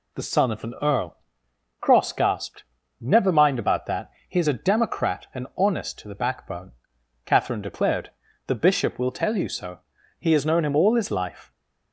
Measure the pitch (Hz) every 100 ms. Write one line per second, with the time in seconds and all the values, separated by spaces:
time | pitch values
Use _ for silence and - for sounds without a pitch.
0 | _ - - 156 127 107 117 - 147 127
1 | 87 _ _ _ _ _ _ _ - 240
2 | - - 110 95 - - _ _ _ _
3 | 117 220 196 160 151 127 104 90 - 95
4 | 110 _ _ 175 156 135 - 220 233 -
5 | 104 90 - - 127 - 202 143 - -
6 | 104 98 120 - - 87 92 - _ _
7 | _ _ - 135 - 113 98 - 202 101
8 | - _ _ _ - 123 180 190 135 -
9 | 127 - 175 220 120 - 90 90 _ _
10 | _ _ 165 156 139 165 151 143 196 240
11 | 202 98 90 - - _ _ _ _